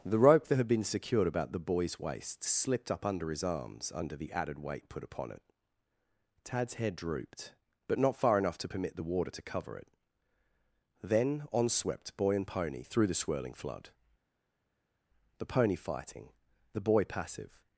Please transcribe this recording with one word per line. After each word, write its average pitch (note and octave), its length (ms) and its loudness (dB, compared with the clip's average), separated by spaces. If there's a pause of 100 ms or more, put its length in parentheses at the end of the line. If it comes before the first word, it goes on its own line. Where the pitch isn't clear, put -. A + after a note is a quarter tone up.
The G#2+ 160 2
rope D3 280 10
that C#3 100 4
had B2 100 2
been A2+ 160 2
secured G2+ 440 2
about D2+ 240 -2
the F2+ 80 -4
boy's F2 400 -2
waist - 440 -8
slipped - 460 -2
up G2 160 -4
under F2+ 240 -2
his D#2 140 -2
arms B1+ 500 -4
under D2+ 220 -4
the D2 160 -8
added D2+ 260 -4
weight D2 320 -8
put - 140 -10
upon - 260 -10
it. G1+ 140 -14 (1000)
Tad's B2 320 -4
head A2 200 -2
drooped, - 580 -6 (340)
but A2 120 0
not C3 160 4
far A2+ 240 4
enough F#2 200 0
to F#2 100 -8
permit F#2 280 -4
the E2 140 -6
water F2+ 220 0
to - 120 -12
cover A1+ 340 -8
it. - 120 -14 (1120)
Then C3 480 2
on A#2+ 180 2
swept - 460 -4
boy G2 220 2
and G2 100 -2
pony C#2+ 380 -4
through A2 240 2
the F2+ 80 0
swirling C2 400 -4
flood, A#1 360 -10 (1500)
the F#2 80 -6
pony G#2+ 300 4
fighting, - 560 -10 (400)
the G#2+ 80 -4
boy G#2+ 240 4
passive. - 580 -10 (160)